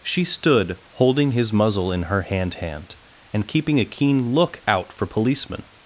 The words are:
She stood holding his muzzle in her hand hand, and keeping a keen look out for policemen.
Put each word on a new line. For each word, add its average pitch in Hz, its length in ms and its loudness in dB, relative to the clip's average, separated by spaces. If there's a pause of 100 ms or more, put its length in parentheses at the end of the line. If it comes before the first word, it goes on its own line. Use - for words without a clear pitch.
She - 200 -2
stood 110 540 0 (140)
holding 131 420 2
his 117 200 0
muzzle 104 380 2
in 90 140 -2
her 92 180 -2
hand 92 320 -2
hand, 80 400 -10 (380)
and 107 160 -2
keeping 151 320 0
a 101 40 2
keen 135 460 0
look 160 380 0
out 95 240 -2
for - 140 -4
policemen. - 580 -2 (240)